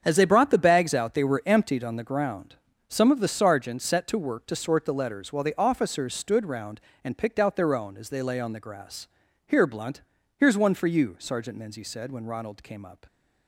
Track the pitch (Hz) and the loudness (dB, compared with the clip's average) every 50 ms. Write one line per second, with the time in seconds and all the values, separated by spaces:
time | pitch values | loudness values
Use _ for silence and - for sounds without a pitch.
0 | _ 170 156 190 190 170 196 226 277 285 - 190 147 175 170 175 175 156 - 127 | _ 2 4 4 6 6 6 6 6 6 4 4 6 6 6 6 4 2 -2 -2
1 | 117 113 _ 151 139 135 139 139 _ 185 208 220 202 - 139 123 120 117 113 117 | -2 -2 _ -2 0 2 0 0 _ 2 2 2 2 0 -4 -4 -4 -6 -8 -8
2 | 113 - 131 143 147 131 107 92 - - - _ _ _ _ _ _ _ - - | -6 -4 -4 -2 -2 -4 -6 -8 -14 -20 -20 _ _ _ _ _ _ _ 2 4
3 | 214 254 294 254 202 - - - 214 185 160 131 - 123 117 127 - - 170 175 | 6 6 6 4 0 -2 0 2 4 4 4 4 0 -6 -10 -8 -2 -2 -2 -2
4 | - - - 220 160 131 113 117 _ - 165 - - - 160 156 _ - 139 139 | 0 -2 -4 -4 -4 -6 -8 -8 _ -8 -8 -6 0 0 0 0 _ -2 -4 -2
5 | 131 120 107 98 95 - - 143 139 151 151 - 196 247 254 - 226 - - - | -4 -4 -6 -10 -12 -8 -6 -4 -4 -4 -2 0 0 0 0 0 -4 -4 -4 -6
6 | 131 123 - - - - 202 240 214 165 131 113 107 104 107 - _ _ _ _ | -6 -6 -6 -10 -4 0 -2 -2 0 -2 -8 -8 -8 -12 -14 -16 _ _ _ _
7 | _ 131 120 - - 233 _ - 208 202 - - 175 156 139 120 107 98 98 104 | _ -10 -6 -4 -4 -4 _ 0 0 0 2 0 0 0 0 -2 -4 -8 -14 -16
8 | 110 - 143 135 131 127 127 127 120 113 110 107 - 110 104 98 98 - - - | -12 -8 -6 -6 -4 -4 -4 -4 -6 -6 -8 -10 -12 -14 -14 -14 -16 -16 -16 -16
9 | - _ _ _ _ _ _ _ _ _ 302 285 190 135 113 107 110 123 143 - | -16 _ _ _ _ _ _ _ _ _ 4 4 4 4 2 -8 -8 -8 -10 -12
10 | _ _ _ _ _ _ _ _ 285 277 202 202 214 202 185 - - 170 170 160 | _ _ _ _ _ _ _ _ 4 4 6 6 4 2 2 2 0 2 2 2
11 | 139 101 85 _ - - 131 117 110 123 101 107 113 107 104 110 101 - - 117 | 0 0 -4 _ -8 -6 -6 -6 -6 -8 -10 -10 -12 -12 -12 -12 -14 -12 -10 -10
12 | 113 131 135 120 110 113 113 113 113 110 104 - - - 110 101 101 90 90 _ | -10 -10 -10 -10 -8 -8 -8 -8 -8 -10 -14 -16 -16 -16 -14 -14 -14 -16 -18 _
13 | - _ _ _ _ _ _ _ _ | -20 _ _ _ _ _ _ _ _